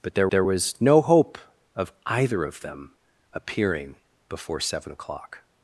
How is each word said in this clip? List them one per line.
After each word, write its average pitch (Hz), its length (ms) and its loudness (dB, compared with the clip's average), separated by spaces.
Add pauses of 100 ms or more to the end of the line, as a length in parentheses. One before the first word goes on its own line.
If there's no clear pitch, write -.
But - 140 -8
there 95 160 4
there 95 140 4
was 95 360 0
no 143 200 8
hope 156 380 4 (360)
of 98 180 -6 (120)
either 117 400 0
of - 160 -10
them 71 340 -14 (380)
appearing 80 640 -4 (340)
before 80 320 -8
seven 78 320 -6
o'clock. - 520 -14 (180)